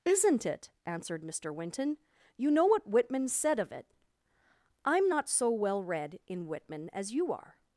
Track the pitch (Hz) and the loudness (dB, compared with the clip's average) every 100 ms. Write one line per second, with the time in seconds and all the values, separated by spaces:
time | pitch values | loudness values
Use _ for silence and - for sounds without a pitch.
0 | 349 392 415 254 170 139 - _ - 170 | 2 4 4 4 0 -6 -10 _ -8 -8
1 | - 165 160 - 160 151 170 208 285 302 | -6 -8 -8 -8 -8 -6 -6 -4 -4 -4
2 | _ _ _ - 277 294 370 440 208 220 | _ _ _ -4 2 4 6 4 4 2
3 | 240 262 262 - 302 277 185 127 - _ | 2 -2 -2 -2 0 0 -2 -8 -16 _
4 | _ _ _ _ _ _ _ _ - 349 | _ _ _ _ _ _ _ _ 0 2
5 | 392 302 - - 240 226 202 202 180 160 | 4 2 0 0 0 0 0 -2 -2 -4
6 | 147 185 _ 180 165 151 - 156 165 196 | -4 -10 _ -8 -6 -8 -8 -12 -10 -8
7 | 202 254 349 - - _ _ | -4 -2 -2 -4 -10 _ _